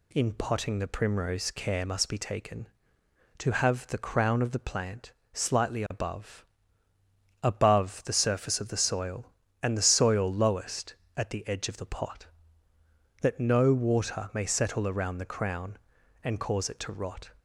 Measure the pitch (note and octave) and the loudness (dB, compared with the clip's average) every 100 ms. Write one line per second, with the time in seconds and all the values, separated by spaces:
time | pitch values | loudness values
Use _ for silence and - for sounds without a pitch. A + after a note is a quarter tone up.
0 | _ - A#2 G#2 - A2+ - G2+ G2 - | _ 0 0 0 -2 -2 0 -2 -4 0
1 | G#2+ G2+ F2+ F#2 - - - F2+ F#2 F#2+ | 0 2 0 -2 -4 -6 -2 -2 -2 -2
2 | - G#2 - G2+ - A2+ A2+ _ _ _ | -2 -4 -6 -8 -8 -12 -14 _ _ _
3 | _ _ _ _ C#3 G#2+ B2+ B2 - B2+ | _ _ _ _ -2 2 2 0 -4 -8
4 | - B2 A2 A#2+ B2 B2 - G2+ F#2 A2+ | -2 2 4 2 0 -2 -6 -6 -6 -10
5 | - _ _ - - A#2+ A#2 A#2 G#2 - | -18 _ _ -6 2 2 2 -2 -6 -4
6 | E2+ F#2 - - _ _ _ _ _ _ | -4 -4 -14 -20 _ _ _ _ _ _
7 | _ _ _ _ B2+ G#2+ G#2+ G#2 F#2+ - | _ _ _ _ -2 4 6 6 4 -6
8 | - - A2 F#2+ - - G#2 - - F#2 | -4 0 0 -2 -4 -6 -4 -2 -2 -2
9 | F#2 F#2+ - _ _ _ A#2+ A2 G2 - | -4 -8 -14 _ _ _ -2 2 4 6
10 | A#2 G#2+ F#2+ F#2+ A2 F#2 - - - - | 6 6 2 4 2 2 -4 -10 -12 -18
11 | _ - A#2 G#2 G#2 G2+ - - G#2+ - | _ -6 -6 -6 -6 -4 -6 -8 -10 -6
12 | A2 - - - - _ _ _ _ _ | -6 -8 -20 -20 -20 _ _ _ _ _
13 | _ _ C#3 - A#2+ A#2+ C3+ C3 A#2 A#2 | _ _ 0 2 4 6 6 4 4 2
14 | G#2+ - G2+ G#2+ G2 - A2+ - G2+ F#2+ | 2 -6 -6 -4 -2 0 0 0 0 0
15 | F#2 F2+ F#2 - G#2 F2 F#2 G2+ _ _ | -2 -4 -8 -4 -2 -2 -8 -12 _ _
16 | _ _ B2+ G#2+ - G2+ - - - G2+ | _ _ -6 -4 -2 -2 -2 -8 -10 -6
17 | F#2+ - - _ | -8 -8 -18 _